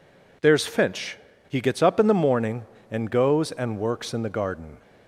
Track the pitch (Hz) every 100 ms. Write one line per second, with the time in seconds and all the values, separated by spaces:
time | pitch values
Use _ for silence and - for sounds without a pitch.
0 | _ _ _ _ 151 151 - - 131 -
1 | - - - _ _ 131 131 - 165 214
2 | 214 202 147 123 110 120 110 - - 113
3 | 113 123 131 151 156 - 123 104 110 117
4 | - 120 110 110 95 85 80 69 _ _